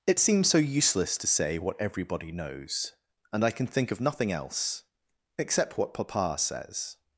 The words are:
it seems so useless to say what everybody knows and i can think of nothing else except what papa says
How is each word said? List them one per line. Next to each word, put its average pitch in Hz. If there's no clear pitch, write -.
it 185
seems 196
so 170
useless 139
to -
say 82
what 85
everybody 87
knows 71
and 107
i 117
can 123
think 127
of 101
nothing 123
else -
except -
what -
papa 92
says -